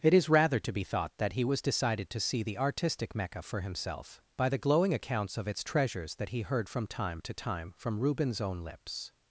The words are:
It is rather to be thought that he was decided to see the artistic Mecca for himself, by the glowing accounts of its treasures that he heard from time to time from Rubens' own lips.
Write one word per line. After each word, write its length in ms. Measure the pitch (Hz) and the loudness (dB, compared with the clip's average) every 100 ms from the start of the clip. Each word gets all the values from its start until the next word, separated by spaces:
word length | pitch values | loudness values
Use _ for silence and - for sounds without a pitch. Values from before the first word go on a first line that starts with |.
It 140 | 160 | 8
is 140 | 180 160 | 8 8
rather 300 | 156 156 127 | 6 6 4
to 140 | - | 0
be 100 | 101 | -2
thought 280 | 92 101 82 - | 0 0 -2 -2
that 160 | 104 | -2
he 100 | 123 | 2
was 180 | 123 139 | 0 2
decided 480 | - - 123 110 98 | 0 0 0 0 -4
to 100 | 117 | -4
see 220 | - 123 | -2 0
the 160 | 104 98 | -2 0
artistic 560 | 139 - 165 - 110 | -2 0 -2 -2 -4
Mecca 300 | 110 90 - | -4 -4 -6
for 180 | - 107 | -6 -4
himself, 600 | 95 90 95 78 - - _ | -4 -4 -6 -6 -10 -20 _
by 140 | - 131 | 0 0
the 80 | 127 | 2
glowing 380 | 139 151 190 | 4 4 4
accounts 420 | 143 - 117 101 - | 0 0 -2 -2 -4
of 100 | 101 | -4
its 160 | - | -4
treasures 520 | - 151 135 95 80 | -2 0 0 -2 -8
that 140 | - - | -6 -4
he 120 | 120 | -4
heard 260 | 95 131 101 | -2 -2 -2
from 200 | 127 110 | -4 -4
time 340 | - 95 82 | -4 -4 -4
to 140 | - | -8
time 400 | - - 87 85 - | -8 -4 -4 -6 -6
from 220 | 123 107 | -4 0
Rubens' 420 | 135 139 139 107 | 0 0 -2 0
own 200 | 101 90 | -2 -4
lips. 500 | 82 67 - - - _ _ | -6 -10 -12 -12 -12 _ _